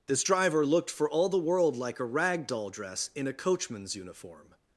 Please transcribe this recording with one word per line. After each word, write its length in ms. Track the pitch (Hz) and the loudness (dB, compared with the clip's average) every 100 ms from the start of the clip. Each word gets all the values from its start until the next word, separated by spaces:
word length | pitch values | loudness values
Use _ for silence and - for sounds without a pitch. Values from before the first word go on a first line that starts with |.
| - | 0
This 160 | 135 | 0
driver 440 | - 190 185 156 | 2 4 4 4
looked 240 | 143 170 165 | 4 4 2
for 200 | - 151 | -2 0
all 200 | 156 190 | 2 2
the 80 | 185 | 2
world 380 | 160 185 165 | 2 4 4
like 240 | 123 123 110 | 2 -6 -4
a 60 | |
rag 420 | 120 139 180 175 131 | -2 0 0 0 -2
doll 220 | 117 101 | -4 -4
dress 420 | 98 98 92 - | -8 -10 -8 -8
in 120 | 147 135 | -4 -6
a 80 | |
coachman's 640 | 131 185 180 - 107 98 98 | -2 0 0 -2 -8 -10 -10
uniform. 580 | 90 85 92 78 73 _ _ | -12 -16 -18 -18 -20 _ _